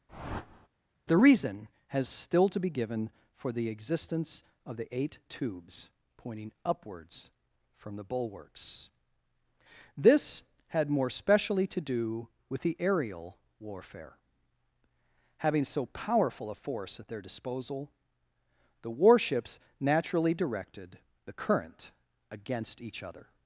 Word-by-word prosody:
The 165 - +6
reason 175 - +7 0.2
has 135 -3 -1
still 180 +3 +3
to 200 - -3
be 185 -1 -1
given 115 -6 -4 0.2
for 130 -3 -6
the 115 -1 -2
existence 155 +8 -4 0.2
of 125 - -9
the 115 +2 -9
eight 135 +4 -4
tubes 95 - -8 0.3
pointing 110 -3 -11
upwards 95 - -6 0.5
from 105 -1 -13
the 105 - -10
bulwarks. 115 0 -7 1.1
This 280 - +6 0.3
had 155 -3 0
more 135 -3 +2
specially 205 - +3
to 185 - -4
do 115 -6 -3 0.2
with 135 0 -6
the 170 -1 0
aerial 110 - -1 0.2
warfare. 100 -3 -13 1.2
Having 155 -2 +2
so 135 0 -2
powerful - - 0
a - - -8
force - - -7
at - - -16
their 110 -2 -8
disposal, 130 +8 -7 0.9
the 115 - -8
warships 195 - +5 0.2
naturally 165 +3 +2
directed 100 - -6 0.3
the - - -13
current - - -2 0.4
against 110 +3 -6
each 110 -5 -9
other. - - -14
130 Hz, 120 wpm, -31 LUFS, 110-165 Hz, 1.2 s, reason